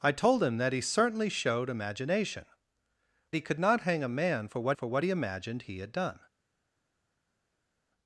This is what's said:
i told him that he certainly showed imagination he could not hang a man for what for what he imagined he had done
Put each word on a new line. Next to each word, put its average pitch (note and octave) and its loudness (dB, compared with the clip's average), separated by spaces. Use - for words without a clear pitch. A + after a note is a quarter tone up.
i C#3+ 4
told A3 4
him A#2+ 2
that B2+ 2
he C3 0
certainly A3 2
showed B2 0
imagination C3 -2
he D#3+ 0
could D3+ -4
not G3+ 4
hang E3 0
a B2+ -2
man B2+ -2
for B2 -6
what C3 0
for C3+ -2
what C3 0
he F#3 0
imagined A#2 -4
he F#2+ -10
had G2 -10
done F3+ -4